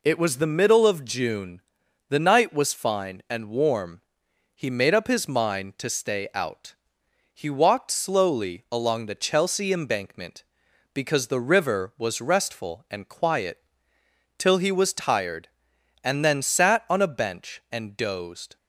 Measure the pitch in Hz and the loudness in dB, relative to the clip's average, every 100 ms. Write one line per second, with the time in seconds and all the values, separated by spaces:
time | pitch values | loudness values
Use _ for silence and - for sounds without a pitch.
0 | 147 160 170 127 156 156 208 226 220 175 | 0 2 0 0 -2 2 6 6 6 2
1 | 123 120 120 107 92 87 _ _ _ _ | -6 -2 -2 -2 -8 -16 _ _ _ _
2 | _ 143 170 233 220 147 143 - 120 104 | _ 0 4 4 4 0 -2 0 -2 -2
3 | 95 92 _ 117 107 117 151 113 87 85 | -6 -10 _ -8 -6 0 0 0 -4 -12
4 | _ _ _ _ _ _ 135 123 135 208 | _ _ _ _ _ _ -6 2 4 4
5 | 214 240 - 127 110 98 98 - 120 - | 2 -2 0 0 0 -2 -8 -10 -6 -6
6 | - 101 101 101 82 - - _ _ _ | -4 -4 -4 -6 -6 -10 -20 _ _ _
7 | _ _ _ _ 147 135 165 247 - - | _ _ _ _ -8 4 4 4 -2 -6
8 | - 190 185 131 98 87 _ 120 117 113 | 0 2 2 2 -4 -8 _ -2 0 -2
9 | 110 101 - 151 180 - 196 185 135 107 | -6 -8 -2 0 0 -2 -2 -2 0 -4
10 | 98 - 87 - _ _ _ _ _ - | -4 -14 -14 -14 _ _ _ _ _ -8
11 | 131 147 - 127 123 190 143 101 92 _ | -2 -2 0 -4 2 2 2 -2 -4 _
12 | 117 - 123 190 - - 90 82 _ 104 | -6 -4 0 0 0 -8 -10 -10 _ -14
13 | 95 - 165 151 90 - _ _ _ _ | -14 -4 0 0 -2 -8 _ _ _ _
14 | _ _ _ _ 185 185 196 185 190 - | _ _ _ _ 2 4 2 2 0 0
15 | - 110 90 82 - _ _ _ _ _ | 0 0 0 -8 -14 _ _ _ _ _
16 | 127 143 156 143 - - 185 220 - 190 | -4 0 2 2 -2 2 4 4 0 0
17 | 190 123 107 90 - - _ 117 107 104 | 0 0 -4 -6 -14 -20 _ -8 -8 -4
18 | 107 95 87 90 - - | -4 -4 -8 -12 -18 -20